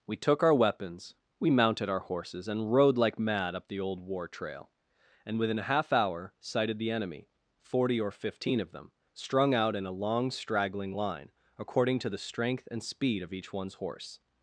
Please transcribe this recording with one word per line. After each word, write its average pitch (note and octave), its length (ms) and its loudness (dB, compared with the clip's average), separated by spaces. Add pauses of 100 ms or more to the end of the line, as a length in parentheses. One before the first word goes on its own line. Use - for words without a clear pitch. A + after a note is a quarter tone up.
We G#2+ 80 -4
took D3 260 2
our E3 120 8
weapons. G2+ 600 2 (240)
We D#3+ 100 2
mounted A2+ 400 4
our F#2+ 100 0
horses F2+ 480 -6
and G#2+ 260 -2
rode C#3 240 6
like A#2 220 2
mad G2+ 360 -2
up F2+ 120 -8
the G2 120 -6
old F#2+ 200 -2
war F2+ 280 -6
trail, D2+ 420 -10 (560)
and A2 140 -2
within A2 200 0
a G2+ 100 -6
half C#3+ 240 0
hour F#2+ 460 0
sighted A2 400 -2
the A2+ 120 -2
enemy, F#2 360 -6 (340)
forty B2+ 380 2
or G2+ 120 -2
fifteen - 480 -2
of F#2 120 -4
them, - 200 -14 (220)
strung C3+ 400 2
out A2 220 2
in G2 100 -4
a F#2+ 60 -6
long, A2 400 0
straggling G2 640 -2
line, F#2+ 380 -4 (260)
according B2+ 420 0
to A2+ 100 -4
the G2 80 -4
strength B2 540 -4
and A2+ 120 -6
speed A2 400 -2
of F2 100 -8
each F#2 200 -10
one's F#2+ 220 -6
horse. - 460 -10 (220)